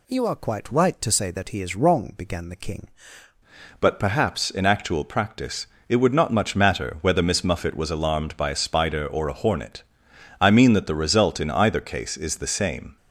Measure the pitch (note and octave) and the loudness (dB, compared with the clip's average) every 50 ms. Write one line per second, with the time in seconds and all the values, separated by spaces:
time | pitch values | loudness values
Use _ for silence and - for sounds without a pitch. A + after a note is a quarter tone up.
0 | _ _ B3+ B3+ A#3+ G#3 D3+ - - - A2 G#2 - - A2+ D3+ F3+ F#3 - _ | _ _ -4 -2 -2 -2 -4 -4 -4 -6 -6 -6 -8 -2 0 2 2 2 0 _
1 | - A#2 - - G#2+ F#2 F2 F#2+ F2+ - - G2+ F#2 F2 F#2 G2 C3 F3 F3 C3 | -4 -2 -2 -2 -2 -4 -6 -8 -8 -8 -8 -8 -8 -6 -2 2 4 4 4 4
2 | G2 - - - F2 - F#2+ E2+ F2 E2+ F2 _ - - F#2 E2 - - _ _ | 0 -8 -12 -14 -10 -8 -8 -10 -8 -12 -12 _ -8 -8 -8 -8 -14 -18 _ _
3 | - - - - - _ _ _ _ _ - - - - - _ - F#2+ - - | -20 -20 -20 -20 -20 _ _ _ _ _ -20 -20 -20 -20 -6 _ 0 0 2 2
4 | - G2 G#2+ D3+ C3+ F#2 - - - - - G2 F#2+ G2 G#2 G2+ - - F#2 D2+ | -2 0 0 0 0 0 -2 -4 -6 -4 -2 0 2 2 2 2 0 -4 -4 -4
5 | D2 - - B2 G#2 - - - C2+ B1 - - - _ _ _ _ _ A#2+ B2 | -4 -2 -4 -4 -4 -4 -8 -10 -10 -8 -8 -12 -12 _ _ _ _ _ 2 4
6 | B2+ B2+ B2+ D#3+ E3 - A#2 G#2+ F#2+ - - G2 G2+ G2 F2+ - C2 B1+ - D#2 | 4 4 4 2 2 2 2 0 0 0 2 4 4 4 4 0 -4 -8 -8 0
7 | - F#2 F2 F2+ E2+ F2 F2 - - F#2 F2 - - D#2+ - - D#2+ D2+ E2 D#2 | 0 2 2 4 2 2 0 0 0 0 -2 0 -2 -6 -4 -4 -6 -4 -4 -2
8 | D#2 D#2 D#2 D2+ D2+ - - - D2 C#2+ C#2+ - - - - D#2+ E2 D#2+ D2+ D2+ | -2 -2 -2 -2 -4 -6 -6 -4 -4 -4 -2 -4 -6 -2 0 0 0 0 -2 -4
9 | D2 C#2 C#2 D#2 D#2 D2 C2+ - - A2 G2+ - A1 G#1+ _ - _ _ _ _ | -6 -4 -4 -4 -4 -4 -6 -2 -2 0 0 -2 -6 -12 _ -20 _ _ _ _
10 | _ _ _ - - - - _ F#2 G2+ G#2 A#2 C3 B2+ A2 F#2+ - - D#2+ D2+ | _ _ _ -20 -20 -20 -2 _ 4 6 8 8 8 8 6 4 2 -2 -2 -2
11 | D#2 D#2 - A2 G#2 E2 - - D#2 D2+ B1 D#2+ G#2 A2 - - - - - C2 | 0 2 4 4 4 4 2 -2 -6 -2 0 2 2 2 0 -2 -6 -6 -8 -8
12 | A1+ - - C2+ D#2+ D#2+ - - C#2+ C#2 - - G#2 F2 C#2 B1+ - G#1+ - _ | -8 -8 -8 -8 -6 -8 -6 -6 -6 -6 -4 -4 -4 -4 -4 -8 -12 -16 -20 _
13 | _ _ | _ _